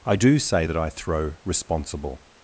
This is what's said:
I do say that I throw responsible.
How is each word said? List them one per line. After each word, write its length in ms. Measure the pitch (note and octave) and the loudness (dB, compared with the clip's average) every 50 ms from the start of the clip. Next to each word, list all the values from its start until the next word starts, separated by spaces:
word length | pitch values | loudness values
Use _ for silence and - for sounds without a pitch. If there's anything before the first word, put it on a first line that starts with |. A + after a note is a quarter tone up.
| _ | _
I 120 | - | 0
do 260 | G#2 G2 A#2 C3 D3 D3 | 2 4 6 6 4 4
say 260 | - - G2+ F2 E2 | 2 0 0 0 2
that 140 | D#2 D#2+ | 0 0
I 140 | E2 D#2+ D#2 | -2 -2 -2
throw 460 | - - - F#2 E2 D#2 D#2 D2+ D2 - _ | -6 -8 -4 -2 -2 0 -2 -2 -6 -8 _
responsible. 800 | F#2+ E2+ - - - E2 D#2+ D2+ - - D2+ C#2+ C#2 B1+ - - _ _ _ | -4 -4 -4 -2 -4 -4 -4 -4 -6 -10 -8 -8 -8 -10 -12 -18 _ _ _